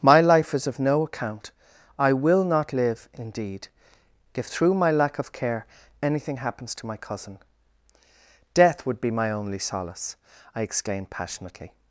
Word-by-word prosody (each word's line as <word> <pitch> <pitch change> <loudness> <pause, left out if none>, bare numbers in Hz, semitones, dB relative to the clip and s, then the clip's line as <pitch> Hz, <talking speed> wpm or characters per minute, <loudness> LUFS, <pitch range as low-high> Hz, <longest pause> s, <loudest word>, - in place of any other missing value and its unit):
"My 140 +3 +11
life 165 -2 +6
is 140 - -1
of 135 -3 -4
no 140 +3 +3
account; 110 -8 -7 0.5
I 135 -1 +5
will 165 +8 +4
not 155 -4 +1
live, 120 -3 -1
indeed, 110 -4 -9 0.7
if, - - -5
through 170 +3 +3
my 175 -4 +3
lack 145 -1 +2
of 145 +1 -5
care, 115 -3 -4 0.3
anything 145 0 -2
happens 120 -1 -6
to - - -11
my 110 -1 -7
cousin. 100 -2 -10 1.2
Death 175 -2 +7
would 125 -4 -3
be 120 - -1
my 115 -1 0
only 105 -2 -5
solace!" 95 -3 -5 0.4
I 115 - -4
exclaimed 100 -3 -3
passionately. - - -10
130 Hz, 155 wpm, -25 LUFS, 110-150 Hz, 1.2 s, My